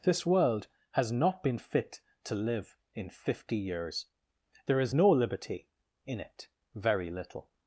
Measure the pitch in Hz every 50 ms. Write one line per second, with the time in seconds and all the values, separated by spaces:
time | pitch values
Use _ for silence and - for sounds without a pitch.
0 | - 180 175 - - 170 185 190 160 127 113 107 - _ _ _ _ _ - 147
1 | 127 110 120 120 147 185 185 - - 143 120 110 - _ - 135 - - - -
2 | _ _ _ _ _ - 113 101 107 113 117 107 95 - _ _ _ _ _ 113
3 | 95 90 - - - - 123 - - - 117 107 98 92 87 85 85 80 - -
4 | - _ _ _ _ _ _ _ _ _ _ _ _ - 135 131 131 117 123 147
5 | 185 208 170 131 120 101 - - - - 101 85 _ _ _ _ _ _ _ _
6 | _ 131 131 104 - - _ - - _ _ _ _ _ _ 110 95 113 107 95
7 | 87 85 85 92 90 _ - - - _ _ _ _